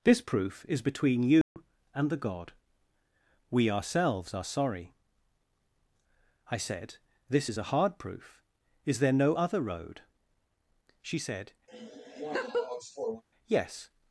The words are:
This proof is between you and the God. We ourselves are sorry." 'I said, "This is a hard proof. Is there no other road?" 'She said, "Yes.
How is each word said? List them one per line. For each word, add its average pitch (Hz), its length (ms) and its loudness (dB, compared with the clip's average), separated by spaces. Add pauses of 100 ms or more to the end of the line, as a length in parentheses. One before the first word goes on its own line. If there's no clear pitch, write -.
This 240 180 8
proof - 460 -2
is 139 140 -2
between 127 400 2
you 147 420 4 (300)
and 143 160 0
the 156 80 -2
God. 92 360 -6 (960)
We 120 180 4
ourselves 104 640 0
are 92 100 -4
sorry." 104 520 -4 (1500)
'I 120 80 -2
said, 92 380 -8 (340)
"This 135 220 2
is 110 100 -4
a 104 140 -4
hard 175 260 2
proof. - 460 -14 (420)
Is 123 140 0
there 131 140 4
no 139 200 4
other 175 300 0
road?" 85 400 -8 (1000)
'She - 180 -6
said, 104 340 -8 (1900)
"Yes. - 460 -2 (180)